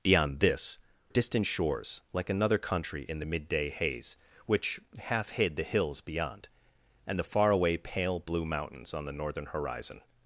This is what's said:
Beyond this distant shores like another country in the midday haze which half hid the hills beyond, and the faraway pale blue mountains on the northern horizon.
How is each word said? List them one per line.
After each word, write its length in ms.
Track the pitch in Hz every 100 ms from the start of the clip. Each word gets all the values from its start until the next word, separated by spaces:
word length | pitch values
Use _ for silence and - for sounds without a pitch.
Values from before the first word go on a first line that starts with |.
Beyond 360 | 95 90 73 69
this 400 | 95 69 - - _ _ _
distant 380 | 120 - 120
shores 560 | 101 - 80 64 - - _
like 160 | 92 -
another 280 | 98 107 104
country 480 | - 90 80 76 67
in 100 | 78
the 60 |
midday 460 | 76 82 76 78 73
haze 460 | - 80 60 - - _ - -
which 340 | 107 - - _ -
half 320 | - 117 104
hid 240 | - 95 76
the 80 |
hills 380 | - 104 80 71
beyond, 480 | - 80 76 101 - _ _ _ _ _ -
and 100 | 95
the 60 |
faraway 540 | - 107 104 98 87 85
pale 420 | - 95 92 90
blue 260 | - 85 80
mountains 480 | 76 73 69 -
on 120 | 76 71
the 60 |
northern 360 | 71 76 76 73
horizon. 540 | 78 71 60 - - _ _